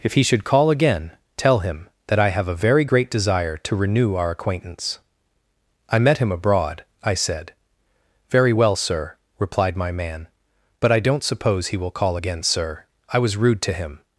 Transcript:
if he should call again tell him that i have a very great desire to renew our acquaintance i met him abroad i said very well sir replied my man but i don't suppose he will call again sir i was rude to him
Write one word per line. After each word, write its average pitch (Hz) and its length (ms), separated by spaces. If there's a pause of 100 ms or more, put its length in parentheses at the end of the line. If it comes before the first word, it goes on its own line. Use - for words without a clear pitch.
if 120 120
he 139 80
should 113 200
call 147 280
again 123 400 (260)
tell 131 220
him 87 300 (180)
that 104 100
i 104 120
have 92 180
a 87 180
very 143 200
great 127 280
desire 92 480
to - 160
renew 101 400
our 87 160
acquaintance 87 680 (880)
i 113 100
met 135 200
him 113 120
abroad 87 540 (180)
i 107 120
said 78 360 (800)
very 127 240
well 110 240
sir 82 400 (240)
replied 92 380
my 90 140
man 82 360 (540)
but 113 100
i 113 80
don't 131 240
suppose 101 440
he 104 100
will 90 140
call 92 260
again 85 280
sir 80 420 (260)
i 123 80
was 110 180
rude 113 260
to 98 100
him 80 280 (180)